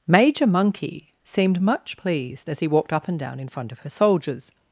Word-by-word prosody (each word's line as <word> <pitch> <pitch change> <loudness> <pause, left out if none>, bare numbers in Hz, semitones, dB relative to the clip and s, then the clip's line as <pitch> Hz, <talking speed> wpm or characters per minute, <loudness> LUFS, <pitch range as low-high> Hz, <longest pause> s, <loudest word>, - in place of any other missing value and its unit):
Major 265 - +6
Monkey 195 -4 0
seemed 190 -2 +1
much 225 +9 0
pleased 140 -6 -5
as 145 -3 -6
he 165 - 0
walked 155 +1 +1
up 155 +1 -2
and 175 -2 -3
down 135 -1 -8
in 135 - -9
front 130 -3 -10
of 125 - -15
her 145 - -12
soldiers. 160 - +1
165 Hz, 205 wpm, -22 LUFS, 140-195 Hz, -, Major